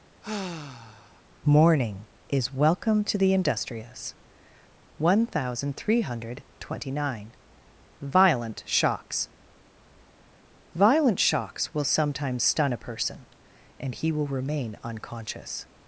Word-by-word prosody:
MORNING 145 - +5 0.2
IS 135 -1 0
WELCOME 180 +9 +3
TO 205 - 0
THE 190 0 +4
INDUSTRIOUS. 120 - -3 0.8
One 190 +9 +4
thousand 140 - -3
three 225 +2 +2
hundred 120 - -7 0.2
twenty 140 +1 -6
nine. 120 -6 -5 0.7
Violent 140 - +3
Shocks. - - 0 1.5
Violent 230 - +5
shocks - - +1
will 150 -1 0
sometimes 140 -4 0
stun 145 -4 +3
a 120 - -2
person, - - -5 0.5
and 135 -3 -5
he 160 - -2
will 150 -2 -1
remain 135 -4 -4
unconscious. 115 -1 -8
140 Hz, 100 wpm, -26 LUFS, 120-165 Hz, 1.5 s, MORNING